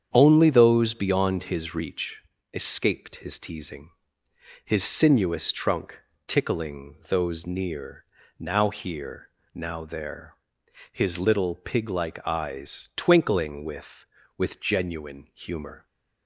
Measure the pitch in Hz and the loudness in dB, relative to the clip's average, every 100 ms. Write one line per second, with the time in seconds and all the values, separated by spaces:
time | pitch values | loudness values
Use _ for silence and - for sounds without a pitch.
0 | _ 120 147 156 160 127 117 117 113 - | _ 6 8 8 6 8 6 6 0 -2
1 | 95 92 95 95 - 87 82 85 80 - | 0 2 2 0 -4 -6 -4 -6 -6 -8
2 | - - _ _ _ - - - 107 - | -12 -12 _ _ _ 0 2 2 0 -2
3 | - - 80 - - 80 76 69 78 _ | -10 -12 -8 -8 -6 -8 -8 -10 -18 _
4 | _ _ _ _ - - - 104 - - | _ _ _ _ -20 -20 -2 2 4 6
5 | 156 127 90 82 - - - 87 - - | 6 6 2 0 -2 -2 -2 -2 -4 -20
6 | _ _ - 147 - 87 78 71 69 73 | _ _ 0 0 0 -4 -4 -8 -14 -20
7 | - 92 87 82 85 90 92 76 67 71 | -4 -2 0 -4 -6 -4 -4 -6 -10 -16
8 | _ _ _ _ 80 98 107 - 92 78 | _ _ _ _ -2 0 0 -2 -8 -8
9 | 67 64 - _ _ - 85 82 80 80 | -10 -12 -18 _ _ -10 -8 -8 -8 -8
10 | 76 71 - _ _ _ _ - - - | -8 -10 -16 _ _ _ _ -20 -20 -4
11 | 98 90 95 101 92 85 - 123 110 92 | -2 2 2 2 0 -4 -4 -4 -2 -4
12 | 82 - 80 82 76 67 69 - - - | -4 -6 -4 -4 -4 -8 -10 -12 -12 -4
13 | - 175 - 95 78 73 76 71 - - | 4 4 4 0 -2 -8 -8 -10 -12 -20
14 | - _ _ - 90 - - 98 90 80 | -20 _ _ -4 -4 -4 -4 -2 -2 -8
15 | 73 69 71 - - 82 71 - _ _ | -12 -16 -20 -18 -8 -8 -8 -16 _ _
16 | _ _ | _ _